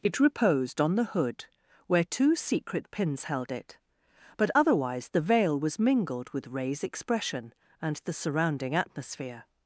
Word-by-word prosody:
It 205 - +1
reposed 195 - +3
on 155 +5 +3
the 235 0 0
hood, 155 - -2 0.4
where 175 -1 +4
two 270 - +3
secret - - -3
pins 155 -10 -3
held 130 -4 -4
it, 125 - -9 0.6
but 215 -1 +3
otherwise 135 - +3
the 170 -4 +1
veil 190 -9 +4
was 155 +4 -2
mingled 205 - +1
with 135 -3 -6
Ray's 135 +2 -4
expression 135 - -3 0.3
and 155 -2 -3
the 175 - -4
surrounding 155 -3 -1
atmosphere. 130 -7 -4
155 Hz, 150 wpm, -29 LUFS, 130-210 Hz, 0.6 s, where